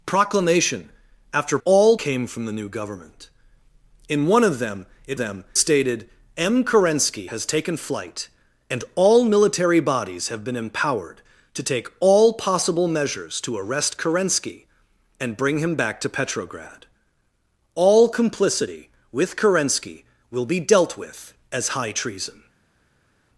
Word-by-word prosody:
Proclamation 185 -4 +2 0.4
after 145 0 0
all 200 +5 +6
came 130 - -3
from 115 0 -9
the 110 - -7
new 105 -1 -8
government. 100 -6 -12 0.8
In 145 0 0
one 230 +5 +5
of 155 - +1
them 100 -6 -7 0.2
it 135 -1 -7
them 100 -6 -7
stated 125 -7 +2 0.3
"M. 225 +10 +2
Kerensky 175 - +2
has 115 -2 -7
taken 155 +2 -2
flight, - - -8 0.4
and - - -5
all 220 +7 +6
military 200 -5 +3
bodies 120 - -2
have 115 -2 -9
been 125 +1 -6
empowered 110 -2 -4 0.3
to - - -6
take - - -3
all 205 +5 +6
possible 180 -4 0
measures 150 -4 -3
to - - -5
arrest 140 +9 -2
Kerensky 180 +2 -1 0.6
and 120 -4 -5
bring 140 +3 0
him 165 +2 -2
back - - -3
to - - -3
Petrograd. - - -7 0.9
All 205 +7 +6
complicity 225 -4 -1 0.2
with - - -2
Kerensky 150 - +1 0.3
will 125 0 -4
be 175 +1 -1
dealt 150 - +3
with - - -15 0.2
as - - -1
high - - -4
treason." - - -6
155 Hz, 135 wpm, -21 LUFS, 125-190 Hz, 0.9 s, all